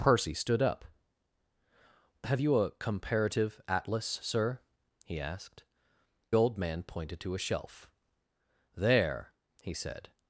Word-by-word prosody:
Percy 125 -4 +6
stood 120 +2 +2
up. 125 -8 +1 1.4
"Have 130 +4 +1
you 145 +1 +4
a - - +4
Comparative 110 0 -1
Atlas, 105 +4 -1
sir?" 115 +3 0 0.4
he 85 - -6
asked. 80 +7 -8 0.7
Old 115 -1 +5
man 85 -1 -3
pointed 85 0 -8
to 90 -1 -4
a 95 - -3
shelf. - - -4 0.8
"There," 110 -1 +3 0.3
he - - -6
said. - - -7
110 Hz, 115 wpm, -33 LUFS, 90-120 Hz, 1.4 s, Percy